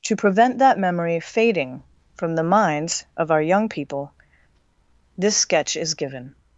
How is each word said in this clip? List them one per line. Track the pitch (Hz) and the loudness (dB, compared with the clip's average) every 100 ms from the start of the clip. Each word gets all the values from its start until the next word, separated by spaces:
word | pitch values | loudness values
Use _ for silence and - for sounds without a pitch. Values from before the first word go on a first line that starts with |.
To | - | -4
prevent | 214 208 190 247 247 | 0 2 4 4 6
that | 269 202 | 4 4
memory | 180 175 170 170 | 0 0 -2 -4
fading | - 226 226 180 131 - - _ _ | -2 0 2 0 -4 -10 -18 _ _
from | - 170 165 | -8 -4 -2
the | |
minds | 165 202 190 147 165 - - - | 2 2 2 0 -4 -8 -10 -6
of | 160 | 0
our | 156 | 0
young | 156 196 220 | 2 0 0
people | - 143 139 143 _ _ _ _ _ _ _ _ _ _ - | -6 -8 -10 -10 _ _ _ _ _ _ _ _ _ _ -2
this | 202 214 | 0 0
sketch | - 165 147 | 0 0 0
is | 156 160 | -6 -6
given. | 156 139 131 131 _ _ | -6 -8 -10 -16 _ _